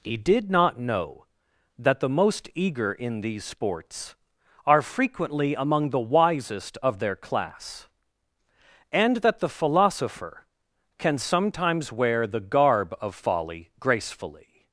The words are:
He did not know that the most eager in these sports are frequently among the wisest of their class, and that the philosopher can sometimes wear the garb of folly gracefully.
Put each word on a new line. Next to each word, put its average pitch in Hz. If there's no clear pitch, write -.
He 117
did 196
not 175
know 101
that 131
the 135
most 190
eager 143
in 113
these 107
sports -
are 147
frequently 147
among 147
the 131
wisest 135
of 127
their 101
class, -
and 226
that 220
the 170
philosopher 151
can 147
sometimes 170
wear 117
the 104
garb 104
of 104
folly 85
gracefully. -